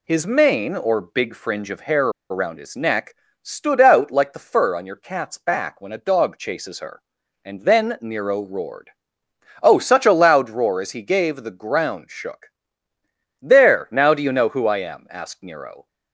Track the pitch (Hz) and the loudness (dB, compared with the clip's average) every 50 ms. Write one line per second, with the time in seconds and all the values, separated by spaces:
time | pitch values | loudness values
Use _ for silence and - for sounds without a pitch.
0 | _ - 165 160 151 185 240 294 302 277 170 117 104 123 185 98 - 113 113 107 | _ -2 -4 -2 -2 -2 2 2 2 2 2 0 -4 -6 -6 -4 -2 -2 -2 -2
1 | 90 90 _ 127 123 117 107 - - 120 104 104 101 98 98 - - 135 156 147 | -2 _ _ -4 -4 -4 -6 -10 -8 -6 -6 -6 -6 -8 -10 -12 -6 -4 -2 0
2 | 135 120 107 _ _ _ 95 92 95 85 82 78 71 - - 120 151 165 117 107 | 0 -2 -4 _ _ _ -6 -4 -4 -6 -6 -14 -18 -18 -10 -6 -4 -2 -2 -2
3 | - - _ _ _ _ _ _ _ - - - - 302 277 226 262 262 196 120 | -4 -10 _ _ _ _ _ _ _ -18 -18 -6 -4 -2 2 6 8 8 8 6
4 | - - 123 139 139 - _ 156 - _ - 233 143 101 87 85 92 95 98 _ | 4 0 0 -2 -2 -2 _ -20 -20 _ -2 0 0 0 -2 -6 -8 -12 -16 _
5 | _ - 185 180 151 _ - - _ - 175 156 98 78 _ _ 98 98 110 117 | _ -12 -10 -10 -10 _ -14 -8 _ -4 -4 -4 -6 -8 _ _ -14 -14 -14 -8
6 | _ 190 190 180 151 104 87 _ - 110 92 - - 95 85 - 78 - - - | _ 0 2 2 2 0 -2 _ -8 -8 -8 -8 -10 -14 -14 -12 -14 -14 -14 -18
7 | _ _ _ _ _ _ _ _ _ 98 101 95 101 170 220 226 220 226 233 - | _ _ _ _ _ _ _ _ _ -16 -16 -4 2 2 2 2 2 -2 -8 -10
8 | 117 113 110 107 101 101 101 104 104 95 95 95 85 71 53 - _ _ _ _ | -10 -8 -8 -6 -4 -4 -4 -6 -6 -8 -8 -8 -8 -8 -12 -16 _ _ _ _
9 | _ _ _ _ _ _ _ _ _ _ - - - 214 220 147 - - 254 262 | _ _ _ _ _ _ _ _ _ _ -12 4 6 6 6 6 4 2 2 4
10 | - 220 185 160 170 170 156 139 127 113 107 120 120 104 92 92 98 - - 120 | 6 4 6 6 6 6 6 4 2 -2 -4 -2 0 0 0 -2 -6 -8 -10 -14
11 | 101 - 185 196 175 160 147 135 113 110 90 90 107 107 135 160 160 135 104 85 | -4 -2 -2 0 0 -2 -6 -8 -12 -14 -14 _ -6 -2 -2 -2 -2 -2 -6 -8
12 | 71 _ - - - - - _ - _ _ _ _ _ _ _ _ _ _ _ | -14 _ -18 -14 -12 -14 -14 _ -20 _ _ _ _ _ _ _ _ _ _ _
13 | _ _ _ _ _ _ _ _ 127 151 254 277 262 202 120 82 69 _ 107 131 | _ _ _ _ _ _ _ _ 0 4 6 6 6 6 4 2 -2 _ -2 2
14 | 143 151 156 147 147 139 131 131 120 107 - 131 117 107 104 101 92 82 73 65 | 2 2 2 0 -2 -2 0 0 0 0 0 -2 -2 0 -2 -2 -6 -10 -12 -14
15 | _ _ 85 90 82 - - _ - 90 78 73 67 55 50 - _ _ _ _ | _ _ -14 -14 -14 -14 -16 _ -18 -16 -16 -16 -16 -18 -18 -20 _ _ _ _
16 | _ _ | _ _